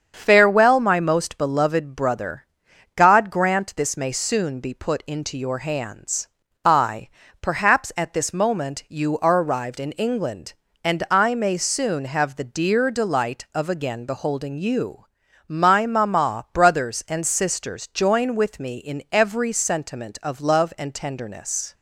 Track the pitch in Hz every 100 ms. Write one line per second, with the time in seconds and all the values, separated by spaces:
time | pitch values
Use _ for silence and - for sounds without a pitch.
0 | _ - - 208 202 202 226 262 226 180
1 | 160 165 170 - 143 139 151 160 147 131
2 | 131 110 98 78 _ _ _ _ _ -
3 | 175 208 202 180 185 190 196 - 143 -
4 | 135 127 - 226 165 131 127 - - 147
5 | - 151 147 135 127 127 151 147 113 104
6 | - - - _ _ _ 170 151 117 110
7 | - _ - _ - 156 208 262 - -
8 | 160 160 151 180 220 214 139 139 _ 156
9 | 151 151 165 180 156 127 123 127 139 -
10 | 226 247 151 98 73 _ _ _ 170 170
11 | - 190 220 240 202 180 - - 262 156
12 | 131 151 147 135 127 160 175 220 262 233
13 | 214 139 120 127 - 151 156 175 139 117
14 | 120 131 156 139 143 143 202 247 113 -
15 | _ _ _ _ _ 156 175 196 233 226
16 | 208 180 139 110 - 170 175 156 123 -
17 | - 160 165 - 185 - 127 92 - -
18 | 190 226 254 220 214 - 131 123 - 143
19 | - 208 214 226 233 220 - 165 143 127
20 | 113 - 151 131 147 156 165 - 143 139
21 | 147 131 113 104 - - - _